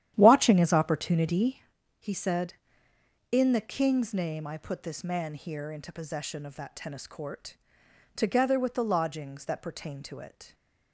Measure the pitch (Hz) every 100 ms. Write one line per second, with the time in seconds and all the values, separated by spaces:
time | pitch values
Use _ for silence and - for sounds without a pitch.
0 | _ - 208 269 - 185 170 160 - 160
1 | - 170 160 175 247 - _ _ _ _
2 | - 196 196 175 180 _ _ _ _ _
3 | _ _ _ 247 262 240 - - 269 262
4 | 226 196 170 156 151 156 - 185 170 151
5 | 175 180 156 151 - 151 147 151 147 170
6 | 156 151 - 151 143 139 139 - 156 139
7 | - - 143 - - - _ _ _ _
8 | _ - 208 247 254 269 247 240 226 175
9 | 165 151 139 135 - 156 - - 160 139
10 | - 131 - _ - _ _ _ _